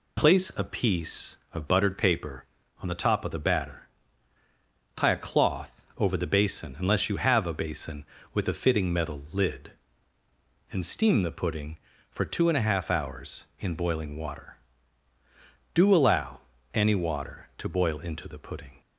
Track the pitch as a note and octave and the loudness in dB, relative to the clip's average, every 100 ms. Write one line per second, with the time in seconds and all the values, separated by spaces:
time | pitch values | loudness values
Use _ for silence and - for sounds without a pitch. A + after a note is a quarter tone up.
0 | _ - D3+ F#3 F#3 - F#2+ - A#2+ F2+ | _ 2 4 4 2 -4 -6 -2 0 0
1 | E2+ - - - _ E2 D#2 F#2 G2 F#2 | -2 -8 -12 -16 _ -8 2 2 2 2
2 | G2 E2 D2 C2+ - _ _ _ F2+ F2+ | 2 2 -4 -10 -16 _ _ _ -6 -2
3 | A#2+ G#2+ E2+ D#2 D#2 E2+ C#2+ - - _ | 0 0 -2 -2 0 0 -2 -14 -20 _
4 | _ _ _ _ _ _ _ _ _ - | _ _ _ _ _ _ _ _ _ 0
5 | C3+ F2+ - D3 A#2 C#2+ - _ _ - | 2 2 0 2 2 0 -10 _ _ -2
6 | G2+ F2 E2 G2 G#2 - D2 C#2 F#2 G#2 | 0 0 2 2 2 -2 -10 -2 2 2
7 | - F2 C3 A#2+ F2+ D#2 D#2+ D2+ - D2 | 0 0 2 2 0 -4 -4 -6 -8 -10
8 | - - - G#2+ F#2+ E2+ C3 A2 F2+ F2 | -12 -20 -4 -2 -2 2 2 2 2 0
9 | E2 C#2+ D2 F#2+ F#2 - - - _ _ | 0 -4 -6 0 0 -2 -16 -20 _ _
10 | _ _ _ _ _ _ _ G2 F2 - | _ _ _ _ _ _ _ -4 -2 2
11 | A3 C#3 F2 - F2 D2+ D2 D#2 _ _ | 4 4 2 0 -2 -2 -8 -12 _ _
12 | _ - F#2 - E3+ D3+ A2 G2 - E2+ | _ -6 -4 0 2 2 2 0 2 0
13 | C#2 C2 C#2 - - _ F#2+ D#2+ F2 D#2+ | 0 -8 -12 -14 -16 _ -4 -2 -2 -2
14 | D2+ D2 D2+ D2 - - _ _ _ _ | -4 -6 -8 -8 -14 -20 _ _ _ _
15 | _ _ _ _ - _ _ - G3+ F#3 | _ _ _ _ -20 _ _ 2 6 6
16 | B2+ E2+ C2 C2 _ _ _ A2 G#2+ G2+ | 6 4 0 -14 _ _ _ 0 2 2
17 | E2+ D2 C#2 - - - F#2 F2+ F2 D2+ | 0 -2 -6 -12 -18 -10 -4 0 0 0
18 | F2 D#2+ E2+ D2+ - D#2 C#2 - _ | -6 -8 -10 -14 -10 -12 -12 -20 _